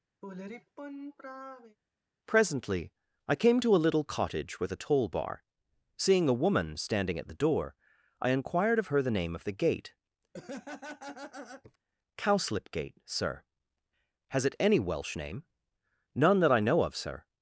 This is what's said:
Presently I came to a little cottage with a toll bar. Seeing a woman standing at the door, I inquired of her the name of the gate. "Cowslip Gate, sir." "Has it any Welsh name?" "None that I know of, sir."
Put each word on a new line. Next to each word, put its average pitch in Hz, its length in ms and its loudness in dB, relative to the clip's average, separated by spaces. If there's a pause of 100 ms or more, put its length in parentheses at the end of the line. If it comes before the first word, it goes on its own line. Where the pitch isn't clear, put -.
(2250)
Presently 127 680 0 (340)
I 143 80 2
came 240 260 4
to 233 140 4
a 160 100 4
little 160 200 2
cottage - 560 -4
with 95 120 -2
a 90 40 -4
toll 131 320 2
bar. - 340 -6 (540)
Seeing 185 320 4
a 120 120 2
woman 98 360 0
standing 90 420 -2
at - 100 -10
the 82 60 -14
door, 107 400 0 (440)
I 123 100 -2
inquired 180 500 0
of 196 80 -6
her 143 140 2
the 127 100 0
name 85 240 0
of 85 100 -10
the 101 100 -4
gate. - 400 -2 (2250)
"Cowslip 101 540 0
Gate, 73 240 -6 (100)
sir." - 380 -4 (880)
"Has 131 140 -2
it 135 140 0
any 202 220 4
Welsh 82 380 -4
name?" 80 280 -8 (680)
"None 180 260 4
that 156 120 6
I 110 120 4
know 147 200 4
of, 80 120 -4
sir." - 300 -8 (160)